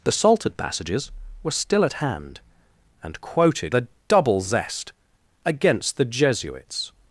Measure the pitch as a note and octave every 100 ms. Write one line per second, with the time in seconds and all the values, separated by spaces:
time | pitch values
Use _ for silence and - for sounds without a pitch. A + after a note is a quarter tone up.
0 | - - G#3 A3+ - - - - D#2+ A2
1 | - - - - D#3+ - - G3+ F#3+ -
2 | D3 D#2+ C#2+ C#2+ _ _ _ _ _ _
3 | E2 - - - E3 - - B2 A#2+ _
4 | _ G#3 C3 F#2+ F#2 A2 - - - _
5 | _ _ _ _ E3+ D3 F3+ A#2 - -
6 | B2+ A#2+ C#3+ A2+ D#2 C2 - - - _
7 | _